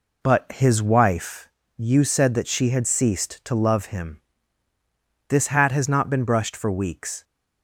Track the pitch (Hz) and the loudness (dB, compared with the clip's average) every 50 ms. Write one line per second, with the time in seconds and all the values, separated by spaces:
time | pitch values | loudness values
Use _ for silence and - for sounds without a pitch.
0 | _ _ _ _ _ 131 127 - - - - - 135 131 117 107 104 107 110 120 | _ _ _ _ _ 2 2 2 2 -6 -4 0 2 2 2 2 2 2 4 4
1 | 117 101 87 87 - - - - - _ _ _ _ _ _ - 113 117 127 143 | 4 4 2 -2 -6 -10 -16 -18 -20 _ _ _ _ _ _ -8 -2 2 2 2
2 | 143 - - - 139 127 117 117 101 - - - 131 120 127 131 117 - - - | 2 2 2 2 2 2 2 -2 -4 -4 -2 -2 0 0 0 0 -2 -2 -2 0
3 | 131 117 95 - - - - - _ - 123 110 110 110 110 107 95 - 110 95 | 0 0 0 -2 -6 -10 -10 -20 _ -4 -2 0 2 2 0 0 -2 -6 -8 -8
4 | 85 80 76 - _ _ _ _ _ _ _ _ _ _ _ _ _ _ _ _ | -8 -10 -12 -18 _ _ _ _ _ _ _ _ _ _ _ _ _ _ _ _
5 | _ _ _ _ _ _ 139 143 - - 135 147 143 139 127 147 131 135 143 139 | _ _ _ _ _ _ 0 0 0 0 2 2 2 2 2 -2 -2 0 0 0
6 | - - 139 135 123 113 117 113 107 - - - - 107 95 92 101 90 78 _ | 0 0 -2 -2 0 0 0 0 -2 -4 -10 -6 -4 -4 -2 -2 -2 -4 -4 _
7 | - - - - _ _ _ _ _ _ _ _ | -12 -12 -12 -14 _ _ _ _ _ _ _ _